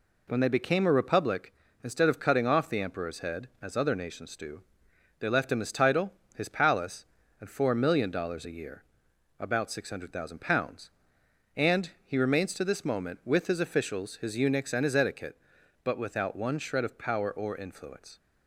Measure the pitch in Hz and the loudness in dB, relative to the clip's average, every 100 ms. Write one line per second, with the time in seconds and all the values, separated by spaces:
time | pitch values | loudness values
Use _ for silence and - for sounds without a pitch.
0 | _ _ - 120 131 123 - 180 190 139 | _ _ -4 0 2 2 2 2 6 4
1 | 123 180 139 95 - _ _ _ 123 - | 6 4 4 -2 -6 _ _ _ -10 2
2 | 160 135 151 131 120 156 - 110 95 95 | 2 4 2 4 4 2 2 -2 -2 -4
3 | 85 - 90 85 127 _ 98 113 147 101 | -6 -6 -6 -6 -10 _ -6 -2 0 -2
4 | 87 - 80 - 76 73 _ _ _ _ | -4 -10 -16 -12 -12 -14 _ _ _ _
5 | _ _ 110 127 131 120 104 - 135 143 | _ _ 0 0 2 -2 -2 2 4 4
6 | 196 _ _ - 104 - 151 107 87 - | -2 _ _ -8 -8 2 4 4 -2 -12
7 | _ _ _ _ 104 - 135 117 135 165 | _ _ _ _ -16 0 2 4 4 2
8 | 101 87 85 82 85 82 73 65 _ _ | 0 -2 -4 -6 -10 -12 -12 -14 _ _
9 | _ _ _ _ 101 113 104 - - 98 | _ _ _ _ -2 -2 -2 -8 -8 -10
10 | 87 92 80 85 - 156 80 - - _ | -8 -8 -8 -10 0 0 0 -12 -20 _
11 | _ _ _ _ _ - 156 180 170 _ | _ _ _ _ _ 0 2 2 -2 _
12 | _ 135 131 147 185 - 185 202 151 104 | _ 2 4 2 0 -2 -2 -2 -2 -2
13 | 87 90 117 160 - 170 170 151 - 98 | -4 -8 0 0 2 -2 0 -2 -2 -6
14 | 98 - 113 110 139 135 - 120 143 135 | -6 -8 -6 0 2 2 0 -2 2 2
15 | 120 - 82 - _ _ _ _ - 117 | 2 -2 -12 -14 _ _ _ _ -4 -2
16 | 110 110 98 95 117 151 - 135 123 - | -4 -2 -2 -2 -4 -2 -2 -2 -2 -4
17 | - 110 101 - 107 - 95 - 71 65 | -4 -2 -2 -4 -6 -6 -10 -12 -16 -16
18 | - - _ _ | -20 -20 _ _